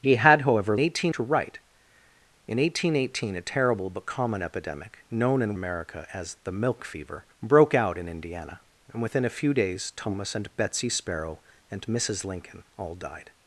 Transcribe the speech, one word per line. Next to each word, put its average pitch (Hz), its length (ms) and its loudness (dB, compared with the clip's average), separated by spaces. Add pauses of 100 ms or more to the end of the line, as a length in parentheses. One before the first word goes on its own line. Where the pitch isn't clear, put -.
He 135 140 6
had, 151 260 8
however, 107 380 4
eighteen 165 360 0
to 127 100 -4
write. 120 360 -2 (880)
In 110 120 -2
eighteen 165 360 0
eighteen, 123 400 -2
a 87 60 -6
terrible 113 480 0
but 92 160 -10
common 113 380 -2
epidemic, 80 560 -8 (100)
known 123 320 2
in 104 140 -2
America 87 600 -6
as 90 300 -10
the 95 80 -8
milk 113 320 -2
fever, - 420 -12 (160)
broke 147 320 8
out 104 240 2
in 87 120 -8
Indiana, 82 500 -10 (340)
and 113 80 -6
within 123 240 0
a 117 120 -2
few 143 160 0
days 95 420 0
Thomas 98 400 -6
and 104 220 -6
Betsy 113 320 -2
Sparrow 80 500 -4 (320)
and 98 160 -10
Missus 110 380 -2
Lincoln 92 400 -10 (120)
all 85 200 -8
died. 80 340 -12 (160)